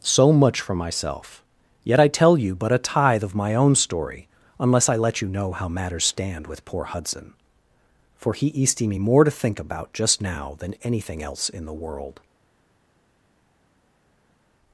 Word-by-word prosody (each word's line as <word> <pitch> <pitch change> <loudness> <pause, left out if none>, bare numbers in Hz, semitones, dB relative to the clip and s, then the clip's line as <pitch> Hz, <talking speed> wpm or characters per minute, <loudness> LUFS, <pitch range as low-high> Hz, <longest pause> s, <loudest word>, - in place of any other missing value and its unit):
"So 135 +4 +6
much 140 -6 +4
for - - -6
myself; 85 -2 -6 0.4
yet 125 +5 +4
I 150 - +8
tell 165 +3 +5
you 95 -7 -3
but 110 +6 -3
a 125 - +4
tithe 125 -3 +2
of 100 -3 -7
my 105 +1 -2
own 140 +3 +4
story - - -1 0.3
unless 125 -1 +4
I - - +2
let 115 0 -1
you 110 - -5
know 95 -1 -5
how 90 +1 -7
matters 85 -1 -3
stand 90 -5 -3
with - - -14
poor - - -8
Hudson, - - -8 0.8
for - - -3
he 140 - -2
easty 135 -5 +1
me 100 -2 -4
more 120 +10 +5
to 150 - +1
think 115 -7 -4
about 100 - -11
just 110 -1 +2
now 70 -7 -8
than 100 +4 -10
anything 110 -9 -5
else 75 -2 -5
in 80 - -14
the 80 - -12
world. 80 +1 -12
105 Hz, 170 wpm, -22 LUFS, 90-125 Hz, 0.8 s, I